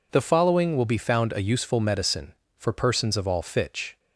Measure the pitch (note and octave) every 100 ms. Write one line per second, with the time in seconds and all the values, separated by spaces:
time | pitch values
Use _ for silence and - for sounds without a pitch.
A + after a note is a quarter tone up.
0 | _ C#3 - E3 F3 F3 E3+ D3 A#2 A2+
1 | - A#2 A2+ G#2 G2 B2 - A#2+ G#2+ G2+
2 | F#2+ - C#2+ _ _ _ - - B2+ -
3 | A2+ G#2 F#2+ F2+ - - F2 - - -
4 | _